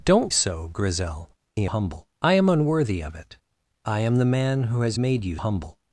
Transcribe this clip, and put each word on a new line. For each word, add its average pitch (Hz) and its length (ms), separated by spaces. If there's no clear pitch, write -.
"Don't 208 300
so, 80 380
Grizel," 82 600
he 104 120
humble. 98 420
"I 170 120
am 190 140
unworthy 151 540
of 80 140
it. - 220
I 107 160
am 117 160
the 123 100
man 131 380
who 120 180
has 113 180
made 123 280
you 85 140
humble." 95 420